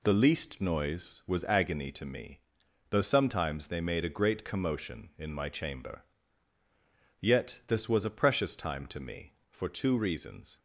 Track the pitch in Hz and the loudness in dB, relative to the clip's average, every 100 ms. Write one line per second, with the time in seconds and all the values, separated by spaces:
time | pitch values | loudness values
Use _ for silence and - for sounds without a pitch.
0 | 104 101 135 160 - - 95 78 73 85 | 4 6 6 6 0 -2 0 0 0 -4
1 | - - - 90 92 101 82 78 69 - | -6 -12 -2 -2 2 2 2 -2 -6 -8
2 | 71 67 - - _ _ _ _ _ 101 | -10 -10 -14 -18 _ _ _ _ _ 2
3 | 98 139 135 98 80 76 - 85 85 85 | 4 4 4 2 0 -2 -4 -2 0 0
4 | 82 - 104 107 - 98 90 73 - 58 | -2 0 0 0 -4 -2 -2 -2 -6 -12
5 | 92 - 78 73 73 - 78 67 - - | -16 -12 -8 -6 -6 -4 -6 -6 -10 -14
6 | _ _ _ _ _ _ _ _ _ _ | _ _ _ _ _ _ _ _ _ _
7 | _ _ 101 120 - - - 110 - 113 | _ _ 4 4 2 -14 -2 -2 2 2
8 | 104 - 143 - 95 - 82 69 69 76 | 0 2 2 2 -2 -4 -4 -6 -8 -10
9 | 64 50 85 _ _ - 87 - 131 127 | -10 -12 -16 _ _ -8 -6 -2 0 2
10 | 104 82 55 50 - - | 0 -2 -6 -12 -14 -14